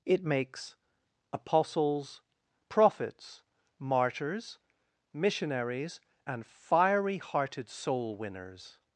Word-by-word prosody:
It 185 0 +3
makes 135 -4 -2 0.6
apostles, 145 -3 0 0.5
prophets, - - +3 0.4
martyrs, 135 - -1 0.6
missionaries, 145 -6 -1 0.3
and 125 -5 -7
fiery 190 - +3
hearted 140 - -3
soul 120 -5 -3
winners. 95 -3 -12
140 Hz, 75 wpm, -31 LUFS, 125-165 Hz, 0.6 s, It